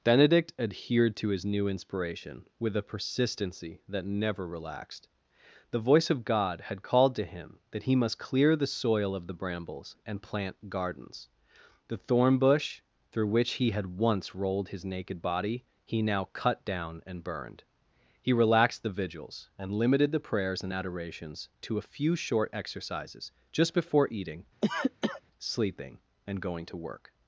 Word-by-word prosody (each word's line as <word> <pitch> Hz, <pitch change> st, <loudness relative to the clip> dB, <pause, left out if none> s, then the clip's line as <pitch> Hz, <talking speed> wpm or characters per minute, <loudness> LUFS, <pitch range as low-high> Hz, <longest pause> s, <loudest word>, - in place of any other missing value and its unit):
Benedict 150 Hz, +7 st, +7 dB
adhered 115 Hz, 0 st, +2 dB
to 110 Hz, -, -1 dB
his 100 Hz, -2 st, -1 dB
new 100 Hz, 0 st, +1 dB
inspiration 95 Hz, -3 st, -6 dB
with 110 Hz, -2 st, -1 dB
a 105 Hz, -, +2 dB
persistency 100 Hz, -5 st, -3 dB
that 95 Hz, -2 st, -4 dB
never 100 Hz, -2 st, -2 dB
relaxed 80 Hz, -1 st, -10 dB, 0.6 s
the 120 Hz, -, -1 dB
voice 145 Hz, +8 st, +6 dB
of 135 Hz, -8 st, +1 dB
God 100 Hz, -8 st, +1 dB
had 100 Hz, -2 st, -7 dB
called 130 Hz, +3 st, +5 dB
to -, -, -1 dB
him -, -, -13 dB
that -, -, -6 dB
he 130 Hz, -, +3 dB
must 115 Hz, -3 st, +2 dB
clear 145 Hz, +4 st, +5 dB
the 140 Hz, -2 st, +1 dB
soil 110 Hz, -7 st, +1 dB
of 90 Hz, -3 st, -8 dB
the 95 Hz, -, -7 dB
brambles 85 Hz, -1 st, -7 dB
and 105 Hz, -2 st, -7 dB
plant 100 Hz, -1 st, -6 dB
gardens. 90 Hz, -9 st, -6 dB, 0.6 s
The -, -, -4 dB
thorn 125 Hz, +2 st, +4 dB
bush 140 Hz, +3 st, +4 dB, 0.3 s
through 110 Hz, -2 st, +1 dB
which 115 Hz, +3 st, +3 dB
he 120 Hz, -3 st, +2 dB
had 95 Hz, -4 st, -4 dB
once 110 Hz, -5 st, +1 dB
rolled 95 Hz, 0 st, -1 dB
his 100 Hz, -1 st, -10 dB
naked 95 Hz, -2 st, -6 dB
body, 105 Hz, +8 st, -2 dB, 0.2 s
he 115 Hz, -1 st, -1 dB
now 100 Hz, -3 st, +1 dB
cut 125 Hz, -1 st, 0 dB
down 85 Hz, -4 st, -5 dB
and 90 Hz, -2 st, -10 dB
burned. 85 Hz, -4 st, -8 dB, 0.6 s
He 125 Hz, -, +3 dB
relaxed 115 Hz, 0 st, +6 dB
the 110 Hz, -, -2 dB
vigils 90 Hz, -5 st, -7 dB
and 95 Hz, 0 st, -6 dB
limited 130 Hz, +7 st, +4 dB
the 155 Hz, -, +1 dB
prayers 95 Hz, -11 st, -2 dB
and 95 Hz, 0 st, -5 dB
adorations 85 Hz, -4 st, -7 dB
to 110 Hz, -, -3 dB
a 105 Hz, -, -4 dB
few 155 Hz, +4 st, +1 dB
short 110 Hz, -9 st, +1 dB
exercises -, -, -7 dB, 0.2 s
just 165 Hz, +1 st, +3 dB
before 155 Hz, -5 st, +4 dB
eating, 90 Hz, -7 st, -7 dB, 0.9 s
sleeping -, -, -3 dB, 0.3 s
and 100 Hz, -2 st, -5 dB
going 85 Hz, -3 st, -5 dB
to -, -, -11 dB
work. 85 Hz, -6 st, -11 dB
105 Hz, 160 wpm, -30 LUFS, 95-120 Hz, 0.9 s, Benedict